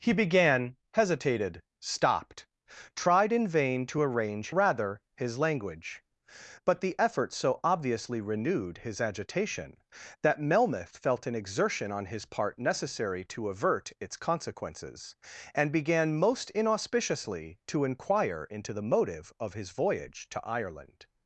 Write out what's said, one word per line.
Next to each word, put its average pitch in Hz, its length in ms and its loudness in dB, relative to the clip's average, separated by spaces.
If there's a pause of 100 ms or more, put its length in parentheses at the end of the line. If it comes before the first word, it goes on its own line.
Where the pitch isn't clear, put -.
He 233 120 4
began, 160 640 4 (180)
hesitated, 123 680 2 (180)
stopped; - 680 0 (480)
tried 190 360 6
in 233 160 2
vain 131 380 2
to 151 160 -2
arrange 110 500 0
rather 131 520 2 (160)
his 120 200 -4
language; 113 680 -4 (600)
but 175 140 4
the 185 180 -2
effort 143 360 0
so - 320 0
obviously 123 560 0
renewed 107 560 -2
his 110 240 -8
agitation, 107 720 -4 (480)
that 151 180 4
Melmoth 151 560 2
felt 127 300 0
an 120 80 -4
exertion 107 560 -2
on 101 140 -4
his 101 200 -8
part - 340 -2
necessary 120 640 -2
to 107 240 -6
avert 110 500 0
its - 160 -10
consequences, - 1000 -6 (360)
and 147 200 0
began 160 440 2
most 196 340 2
inauspiciously 175 1160 -2
to 147 160 0
inquire 131 640 0
into 107 280 -10
the 104 140 -6
motive 113 500 0
of 104 160 -6
his 101 180 -10
voyage 131 580 -4
to - 160 -8
Ireland. 92 640 -8 (180)